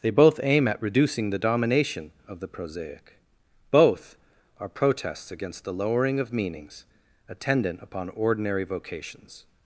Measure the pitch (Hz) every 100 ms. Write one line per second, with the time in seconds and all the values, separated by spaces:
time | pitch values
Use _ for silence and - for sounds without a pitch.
0 | 113 107 156 156 139 147 123 104 107 113
1 | 147 - 107 98 110 120 117 135 143 87
2 | 78 _ - 90 92 - 85 82 78 -
3 | - _ _ _ _ _ _ 139 156 95
4 | - _ _ _ _ _ 101 - 139 131
5 | 85 76 - 90 95 - - 92 104 120
6 | 135 135 117 117 95 80 73 - _ _
7 | _ _ - 92 - 135 95 85 - 98
8 | 90 - 110 107 104 98 92 92 - 82
9 | - - - - - _